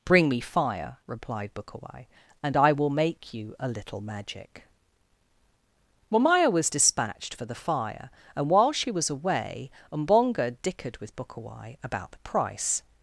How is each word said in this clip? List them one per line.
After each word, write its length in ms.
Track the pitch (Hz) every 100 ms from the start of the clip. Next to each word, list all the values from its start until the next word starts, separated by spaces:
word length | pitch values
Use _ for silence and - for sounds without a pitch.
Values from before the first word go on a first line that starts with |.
"Bring 260 | - 180 156
me 100 | 123
fire," 580 | - 180 135 95 69 127
replied 480 | - 113 - 110 104
Bukawai, 540 | - - - - - 123 _ _ _
"and 160 | 147 139
I 140 | 147
will 180 | 143 147
make 460 | 143 165 - -
you 200 | 113 107 117
a 80 | 131
little 340 | 107 98 101
magic." 680 | 104 104 101 - - - _ _ _ _ _ _ _ _ _ _ _ _ _ _ _
Momaya 420 | 220 285 359 311
was 200 | 170 160
dispatched 640 | 147 - - 110 - -
for 100 | -
the 100 | 113
fire, 560 | 117 - 151 107 - - _ - -
and 120 | 147
while 220 | 190 254
she 200 | 294 -
was 200 | 180 147
away 600 | 139 180 143 101 90 127 - _
Mbonga 680 | 151 151 220 254 220 123 120
dickered 380 | 185 - 127 -
with 160 | 107 -
Bukawai 600 | 120 - 110 113 110 127
about 300 | 120 101 -
the 60 | -
price. 640 | - 208 107 101 - - _ _